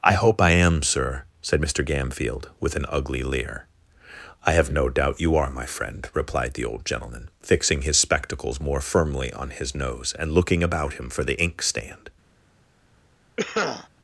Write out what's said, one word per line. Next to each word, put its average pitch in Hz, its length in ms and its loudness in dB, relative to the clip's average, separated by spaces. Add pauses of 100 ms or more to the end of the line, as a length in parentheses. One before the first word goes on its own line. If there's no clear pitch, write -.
"I 95 100 6
hope 107 280 4
I 90 100 8
am, 85 300 6
sir," 65 440 -2 (180)
said 73 180 0
Mister 71 240 -2
Gamfield, 65 640 -4 (140)
with - 160 -2
an - 120 -4
ugly 67 360 -4
leer. 64 420 -6 (760)
"I 80 80 6
have 78 180 6
no 67 180 2
doubt 69 300 0
you 80 160 2
are, 71 160 2
my 60 160 -10
friend," - 480 -8
replied 64 400 -2
the 58 100 -4
old 55 200 -6
gentleman: 57 460 -8 (120)
fixing - 380 2
his 76 180 2
spectacles - 640 0
more 69 200 0
firmly 69 540 0
on 67 160 -8
his 67 240 -8
nose, 64 460 -6
and 80 160 -2
looking 85 280 4
about 80 300 0
him 62 160 -10
for - 140 -4
the 65 180 -2
inkstand. - 720 -6 (1900)